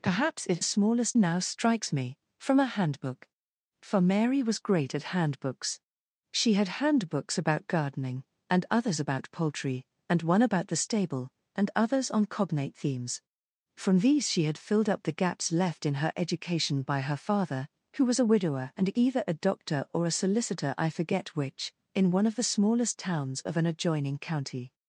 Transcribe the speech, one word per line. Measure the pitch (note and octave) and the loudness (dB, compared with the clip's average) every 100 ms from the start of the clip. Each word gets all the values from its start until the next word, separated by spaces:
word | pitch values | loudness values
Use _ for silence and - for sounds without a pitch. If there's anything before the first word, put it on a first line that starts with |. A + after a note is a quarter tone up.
Perhaps | G3+ F#3 D#4 - - | 0 0 0 -2 -4
(it | E3+ | -2
smallest | - G#3+ G#3 A#3+ A3+ A#3+ | 0 2 2 2 2 2
now | F3 F3 | 2 2
strikes | F3+ - A#3 A3+ - | -4 0 0 0 0
me) | C#3+ B2+ C3+ _ _ | -2 -4 -10 _ _
from | - C4+ | 2 4
a | C4 | 4
handbook. | G#3 E3 C#3 C3 C3 - _ _ _ _ _ | 0 0 0 -6 -8 -16 _ _ _ _ _
For | - G3+ | -2 4
Mary | F3+ G3 A#3 C#4 | 4 4 2 2
was | A#3 G#3+ | 0 -2
great | - F3+ C3+ | 2 2 2
at | D3 - | -4 -2
handbooks. | F3+ D#3 C3+ C3+ B2 - - _ _ _ _ _ | 0 0 0 -6 -6 -8 -8 _ _ _ _ _
She | - A#3+ | -2 2
had | G3+ G3 - | 2 0 0
handbooks | C#4+ D4 F3 C#3+ - - | 2 2 0 -6 -4 -2
about | D3+ D#3 - | 0 0 0
gardening, | E3+ C#3+ C#3 C3 B2+ - _ _ | -2 -2 -4 -6 -6 -10 _ _
and | F3+ - | 0 2
others | A3+ E3+ D#3 | 0 0 -2
about | C#3+ C3 - | -2 -4 -6
poultry, | - D#3+ - C#3+ B2+ - _ _ | -4 -4 -2 -4 -6 -10 _ _
and | F3 | 0
one | D#3+ F#3+ | 4 4
about | A#3+ F#3 - | 4 2 -2
'the | E3 | -4
stable,' | - A3 F#3 C3 B2+ _ _ - | -2 -2 -2 -4 -8 _ _ -4
and | G3 | -2
others | - A3+ C4+ C4 | 0 0 0 0
on | G#3+ G#3 | 0 -2
cognate | - F#3+ D3 C#3 - | -2 -2 -2 -4 -4
themes. | D3+ B2+ B2 - _ _ _ _ _ | -4 -4 -6 -10 _ _ _ _ _
From | - - F#3 | -6 2 4
these | A#3 D4 - | 6 4 2
she | - | 0
had | D#3 D3+ | 0 -2
filled | - G#3+ G#3 | 0 0 2
up | - | 0
the | - D3+ | -4 0
gaps | F3+ - - | -2 -2 -2
left | E3 F#3 - | 0 0 -2
in | D3+ | -2
her | C#3 D#3+ - | 0 -2 -2
education | E3+ E3+ - E3+ - C#3 | -4 -4 -2 -2 0 -2
by | C3+ C#3 | 0 -2
her | C3+ C#3+ | -2 -4
father, | - G#3 F3 C3 C3+ _ _ | -2 0 0 -4 -6 _ _
who | - | 0
was | B3 B3 | 2 2
a | A3+ | 4
widower | A3 E3+ C3+ C3 - | 4 2 -2 -6 -2
and | F#3 A#3+ | 0 2
either | B3 B3+ G3+ | 2 2 -2
a | |
doctor | D#3+ F#3+ - - D3 - | 0 -2 -2 -2 -2 -2
or | E3 E3+ | -2 0
a | |
solicitor | - F#3+ G#3+ - F3+ C#3+ - | 0 0 0 -2 -4 -4 0
I | D#3+ | -2
forget | - E3 F#3+ - D3+ | -2 -2 -2 -2 -6
which | C3+ - - _ _ G3 | -6 -6 -12 _ _ 0
in | F#3 | 2
one | F#3 A3 | 4 2
of | A3 | 0
the | |
smallest | A3 - G3+ A#3 A#3+ - | -2 2 2 2 0 -4
towns | F#3 E3 C3 C3 | -4 -4 -4 -6
of | F#3 E3 | -4 0
an | E3+ | 0
adjoining | D#3+ F3+ D#3 C#3 C#3+ | 0 -2 0 -2 -6
county. | - D#3 C3 C3 B2+ _ | -4 -4 -4 -8 -10 _